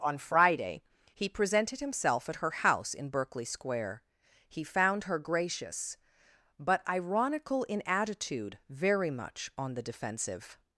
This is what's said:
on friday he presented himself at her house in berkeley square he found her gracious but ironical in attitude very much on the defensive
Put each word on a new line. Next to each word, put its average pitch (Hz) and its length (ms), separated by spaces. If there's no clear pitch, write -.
on 143 160
friday 160 640
he 196 140
presented 214 500
himself 156 500
at 156 80
her 160 140
house 120 420
in 139 160
berkeley 131 360
square 117 580
he 160 140
found 190 420
her 180 140
gracious 160 800
but 180 280
ironical 233 800
in 208 200
attitude 185 760
very 180 420
much - 460
on 131 180
the 117 80
defensive 110 760